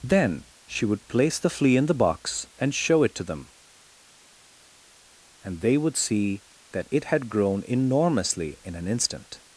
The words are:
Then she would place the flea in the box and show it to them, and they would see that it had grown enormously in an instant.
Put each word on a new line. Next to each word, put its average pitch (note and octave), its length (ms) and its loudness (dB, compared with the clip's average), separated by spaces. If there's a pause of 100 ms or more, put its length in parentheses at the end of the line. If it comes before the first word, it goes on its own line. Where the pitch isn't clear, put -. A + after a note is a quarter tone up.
Then B2 420 2 (200)
she - 200 -4
would G#2 220 -2
place C#3 300 0
the - 120 0
flea C3 280 4
in C3+ 80 4
the E3 80 0
box G2+ 540 0 (120)
and C#3 140 0
show D#3+ 300 2
it A2+ 120 2
to - 80 -8
them, D#2 260 -10 (1900)
and F2+ 180 -10
they A#2 160 2
would D3+ 200 -2
see G2+ 460 -2 (280)
that F#2 180 -6
it D3+ 160 0
had C#3 240 -2
grown G2 360 0
enormously B2+ 1000 0
in F#2 100 -10
an E2+ 140 -6
instant. - 540 -4 (160)